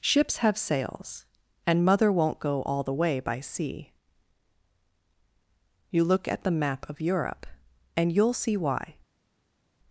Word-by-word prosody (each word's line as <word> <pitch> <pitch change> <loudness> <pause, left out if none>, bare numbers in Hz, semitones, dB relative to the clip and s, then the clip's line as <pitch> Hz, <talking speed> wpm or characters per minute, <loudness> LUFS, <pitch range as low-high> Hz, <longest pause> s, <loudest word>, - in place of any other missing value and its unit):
Ships 295 +1 +4
have 215 -3 +2
sails. 150 -10 -3 0.4
And 170 +1 +4
mother 200 +3 +5
won't 160 -5 +1
go 140 -3 -2
all 140 +1 -2
the 135 - -3
way 155 -3 +1
by 130 -1 -4
sea. - - -5 2.0
You 170 0 +3
look 185 +1 +2
at - - -4
the 180 -4 +1
map 140 -3 -2
of 150 +1 -10
Europe, 175 0 -2 0.5
and 170 0 +3
you'll 215 +6 +4
see 225 -3 0
why. 145 -8 -3
170 Hz, 140 wpm, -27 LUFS, 140-190 Hz, 2.0 s, mother